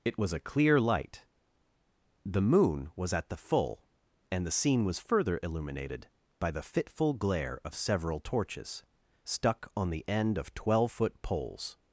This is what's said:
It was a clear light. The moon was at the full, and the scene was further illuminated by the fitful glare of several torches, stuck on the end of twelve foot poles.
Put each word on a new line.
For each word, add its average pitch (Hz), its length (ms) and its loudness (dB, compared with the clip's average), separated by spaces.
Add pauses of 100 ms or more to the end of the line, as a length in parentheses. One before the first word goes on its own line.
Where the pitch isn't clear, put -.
It 120 140 0
was 95 160 2
a 78 60 -2
clear 147 400 4
light. 113 480 0 (960)
The 98 160 2
moon 98 540 4
was 90 180 -2
at 82 160 -2
the - 80 -8
full, 76 500 -2 (440)
and 90 160 0
the 82 40 -2
scene 127 340 2
was 90 140 -2
further 147 440 0
illuminated 69 640 -6 (320)
by - 100 0
the 76 140 -4
fitful - 500 -2
glare 87 500 -2
of - 120 -10
several 82 440 -2
torches, - 640 -6 (400)
stuck - 540 -2
on 92 140 0
the 80 160 -4
end 107 300 2
of 71 160 -6
twelve 113 380 2
foot - 320 -4
poles. 64 560 -6 (160)